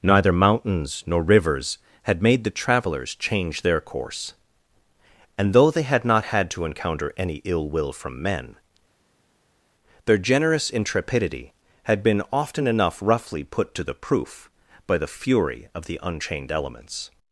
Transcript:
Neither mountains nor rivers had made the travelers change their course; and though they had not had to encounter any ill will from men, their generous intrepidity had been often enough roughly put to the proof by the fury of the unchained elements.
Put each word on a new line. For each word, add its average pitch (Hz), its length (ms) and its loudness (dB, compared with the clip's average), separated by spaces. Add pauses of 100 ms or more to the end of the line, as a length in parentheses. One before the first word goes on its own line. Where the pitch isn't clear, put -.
Neither 98 280 8
mountains 92 720 2
nor 85 160 0
rivers 80 560 2 (260)
had 92 200 -2
made 117 200 4
the 107 60 -2
travelers 95 640 -2
change 87 480 -4
their 85 180 2
course; - 540 -10 (1040)
and 98 160 0
though 135 160 8
they 156 140 -2
had 127 200 0
not 110 200 2
had 98 300 -2
to 87 140 -6
encounter 78 520 -4
any 85 280 -6
ill 82 240 -2
will 73 220 -2
from 65 320 -10
men, 69 360 -6 (1500)
their 110 120 4
generous 143 520 0
intrepidity 98 840 -4 (300)
had 104 180 0
been 104 200 2 (100)
often 143 340 -2
enough 110 360 2
roughly 98 420 0
put - 300 -4
to 87 100 -6
the 71 100 -6
proof - 560 -4 (360)
by 92 100 2
the 76 120 -2
fury 78 680 -2
of 82 120 -10
the 82 160 -8
unchained 80 500 -6
elements. 67 580 -8 (220)